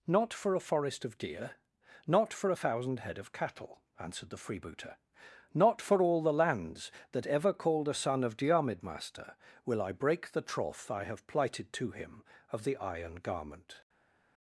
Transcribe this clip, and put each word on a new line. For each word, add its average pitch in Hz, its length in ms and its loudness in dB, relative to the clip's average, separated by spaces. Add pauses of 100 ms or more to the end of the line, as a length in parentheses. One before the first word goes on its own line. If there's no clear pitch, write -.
"Not 214 260 4
for 190 220 0
a 170 100 -2
forest 143 400 0
of 113 140 -8
deer 95 380 -6 (500)
not 202 260 6
for 196 180 0
a 175 60 4
thousand 127 460 0
head 98 180 -8
of 98 140 -12
cattle," - 500 -8 (160)
answered 85 320 -10
the 101 80 -10
freebooter; - 600 -10 (560)
"not 202 280 6
for 196 200 6
all 170 200 4
the 156 120 4
lands 143 580 2 (220)
that 123 120 -2
ever 147 280 4
called 156 340 0
a 143 60 0
son 135 320 0
of 113 100 -2
Diarmid 139 480 2
master, - 540 -10 (280)
will 113 160 2
I 95 120 0
break 151 380 0
the 156 100 -2
troth - 500 -6
I 101 140 -4
have 101 220 -8
plighted 131 440 -2
to 117 200 -4
him 104 340 -14 (240)
of 110 160 -6
the 139 100 0
iron 85 480 -8
garment!" 78 600 -8 (600)